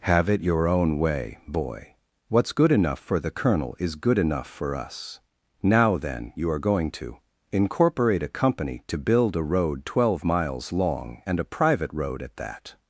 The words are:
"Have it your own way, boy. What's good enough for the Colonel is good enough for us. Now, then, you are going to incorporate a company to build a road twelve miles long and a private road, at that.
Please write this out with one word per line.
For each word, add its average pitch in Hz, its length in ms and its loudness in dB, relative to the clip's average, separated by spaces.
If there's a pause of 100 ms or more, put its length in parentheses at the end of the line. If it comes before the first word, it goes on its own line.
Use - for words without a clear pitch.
"Have 85 240 4
it 104 120 0
your 82 260 2
own 85 300 2
way, 73 400 -2 (100)
boy. 67 420 -6 (380)
What's 113 260 0
good 156 200 4
enough 101 280 4
for 90 200 -2
the 78 120 -2
Colonel 78 480 0
is 85 160 -2
good 113 220 2
enough 76 300 0
for - 260 -6
us. - 460 -10 (420)
Now, 110 360 4
then, 64 400 -6
you 82 120 -2
are 78 100 0
going 82 320 0
to 60 260 -12 (340)
incorporate 104 720 2
a 71 60 -6
company 71 580 -2
to - 100 -4
build 107 380 2
a 82 80 0
road 78 420 -2
twelve 110 380 0
miles 82 480 -2
long 67 540 -2
and 90 140 0
a 82 60 -4
private 120 480 0
road, 69 280 -4
at 64 140 -12
that. - 400 -12 (140)